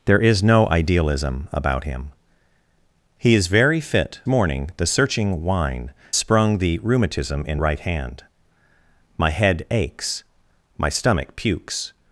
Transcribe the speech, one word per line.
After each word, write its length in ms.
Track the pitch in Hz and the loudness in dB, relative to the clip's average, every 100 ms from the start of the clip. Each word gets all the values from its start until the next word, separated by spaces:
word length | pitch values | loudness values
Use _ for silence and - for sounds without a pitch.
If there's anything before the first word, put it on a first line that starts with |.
There 140 | - 101 | 4 4
is 220 | 113 104 | 4 4
no 260 | 107 113 110 | 4 4 4
idealism 760 | 85 80 90 76 69 71 65 73 | 2 2 2 2 0 -4 -6 -8
about 300 | 76 69 65 | -4 -4 -4
him. 280 | 71 64 73 _ _ _ _ _ _ _ _ _ _ _ | -6 -10 -12 _ _ _ _ _ _ _ _ _ _ _
He 160 | 123 | 4
is 100 | 113 | 4
very 340 | 87 104 135 160 | 4 2 4 0
fit 420 | 151 104 69 - 127 | -2 -2 -2 -6 -2
morning. 440 | 131 87 67 73 - | 0 0 -2 -8 -4
"The 100 | 87 | -2
searching 560 | - 139 - 101 87 | 0 0 0 -2 -2
Wine 500 | 82 92 73 62 60 - - | -2 -2 -2 -4 -10 -16 -8
sprung 460 | - - 110 107 104 | -8 2 2 2 2
the 200 | 87 82 | 0 0
Rheumatism 680 | 107 127 98 78 67 71 71 | 0 0 0 -2 -6 -6 -4
in 140 | |
Right 240 | 78 78 76 | -2 -2 -2
Hand, 460 | 92 82 64 65 - _ _ _ _ _ _ _ _ - | -4 -6 -6 -12 -20 _ _ _ _ _ _ _ _ -2
my 140 | 82 | -2
Head 340 | 76 101 85 - | 2 2 0 -2
aches, 520 | 117 73 - - - _ _ _ _ _ - | -4 -4 -6 -10 -10 _ _ _ _ _ -4
my 140 | 73 | -4
Stomach 440 | - 131 87 67 | 0 0 0 -4
pukes." 580 | - 117 82 - - - _ _ | -6 -4 -4 -6 -10 -10 _ _